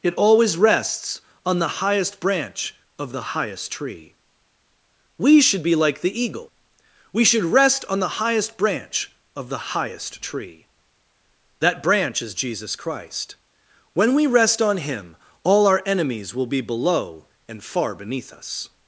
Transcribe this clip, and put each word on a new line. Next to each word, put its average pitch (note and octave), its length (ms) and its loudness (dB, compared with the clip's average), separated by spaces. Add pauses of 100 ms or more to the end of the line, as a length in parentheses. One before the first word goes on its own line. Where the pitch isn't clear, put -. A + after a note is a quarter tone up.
It F3+ 120 0
always G#3+ 420 4
rests - 640 2 (240)
on F3 140 2
the D#3+ 240 -2
highest G3+ 380 0
branch E3 560 -4 (220)
of C#3 120 -6
the A#2+ 240 -8
highest A2+ 380 -6
tree. F2+ 420 -10 (1000)
We C#4+ 240 8
should F#3+ 220 2
be E3 120 4
like D#3 260 2
the G3+ 220 -2
eagle. A#2+ 260 -6 (640)
We A3+ 120 2
should A3 180 4
rest C4 460 4
on F#3+ 100 0
the F3+ 240 -4
highest A3+ 340 -2
branch E3 540 -2 (240)
of B2+ 140 -10
the - 260 -8
highest B2+ 460 -6
tree. F2+ 460 -10 (920)
That D#3 240 2
branch F3 400 0
is A2 100 -10
Jesus G#2+ 440 -6
Christ. - 580 -10 (580)
When A3+ 220 4
we D4 120 4
rest A3+ 360 2
on G#3 140 0
him A#2 400 -8 (260)
all G3+ 240 4
our F#3+ 200 4
enemies C3 480 -2
will B2+ 120 -2
be C3 140 -2
below A#2 640 -2 (220)
and A2 160 -12
far C3 320 -2
beneath G#2+ 380 -10
us." - 360 -14 (180)